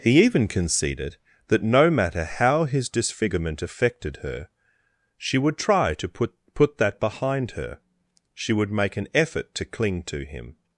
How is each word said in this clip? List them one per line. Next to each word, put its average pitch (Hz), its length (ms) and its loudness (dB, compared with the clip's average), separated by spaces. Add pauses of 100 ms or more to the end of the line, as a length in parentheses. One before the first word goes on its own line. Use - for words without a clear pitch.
He 135 220 6
even 180 240 4
conceded 73 680 -2 (320)
that 107 120 4
no 131 300 4
matter 90 320 0
how 139 420 2
his 131 240 -2
disfigurement 87 720 -2
affected - 640 -4
her, 65 260 -8 (680)
she - 220 -4
would 147 220 0
try 160 380 2
to - 120 -8
put - 260 -4 (200)
put - 240 2
that 101 240 0
behind 135 500 -2
her, 60 280 -10 (540)
she - 200 -4
would 104 180 0
make 101 260 -2
an 101 160 -6
effort - 420 -2
to 92 100 -6
cling 95 400 -4
to 71 200 -8
him. 65 300 -16 (220)